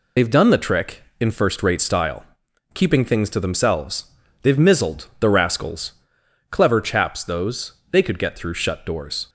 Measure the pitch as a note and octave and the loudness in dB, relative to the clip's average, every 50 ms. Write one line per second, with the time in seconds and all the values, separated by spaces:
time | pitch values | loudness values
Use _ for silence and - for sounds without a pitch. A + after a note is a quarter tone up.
0 | _ _ _ B2+ B2 A2 A2+ C#3+ G3+ A#3+ F#3 - - - G2 E2+ E2 - - - | _ _ _ 0 0 4 4 4 6 6 4 2 2 0 -2 -2 -2 -4 -12 -20
1 | - _ _ _ A#2+ A2 G#2+ - G#2+ F#2+ - - - F#2 F2+ E2 - - G2+ F2+ | -20 _ _ _ -2 -2 0 0 0 0 0 0 0 0 0 0 -2 -2 0 0
2 | E2 D#2 C#2 - - _ _ _ _ _ _ _ _ _ _ - F#3 E3 - C3 | 0 -2 -6 -10 -16 _ _ _ _ _ _ _ _ _ _ 0 2 2 2 0
3 | B2 - B2 G#2+ G#2+ G2 - A2 F2 F2+ F2+ - - A2+ F#2+ D#2 C#2+ - - - | 2 0 0 -2 -2 -2 -4 -4 -4 -4 -2 0 0 0 0 -2 -4 -8 -10 -12
4 | - _ _ _ _ _ _ _ - C#3+ C#3 C3+ D#3 G3 F#3+ C#3 G#2 D#2+ D2+ C2+ | -12 _ _ _ _ _ _ _ 0 2 4 4 4 4 4 4 0 -4 -4 -10
5 | - - _ - - G#2+ G2+ F#2+ F2 E2+ - - - E2 E2 E2 - - _ _ | -16 -20 _ 0 2 4 4 4 2 2 -2 -6 -8 -10 -8 -10 -12 -14 _ _
6 | _ _ _ _ _ _ _ _ _ _ - - F#3 D3+ A#2 A2 - - - A2 | _ _ _ _ _ _ _ _ _ _ 2 2 4 4 4 2 0 0 0 0
7 | F#2 D#2 - - - - F2 E2+ F#2 G#2+ B2 - - - _ _ _ _ - F#3 | 0 0 -4 -10 -8 -6 -4 -4 -4 -4 -6 -8 -12 -14 _ _ _ _ 0 0
8 | F#3 - G2+ - G2 F2 - - - E2+ F2 - - F#2 E2 - - F#2 E2 D#2+ | 2 2 -2 -4 -4 -6 -6 -6 -8 -6 -6 -4 -4 -4 -4 -6 -6 -8 -8 -8
9 | C#2+ C#2+ - - - _ | -8 -8 -10 -10 -10 _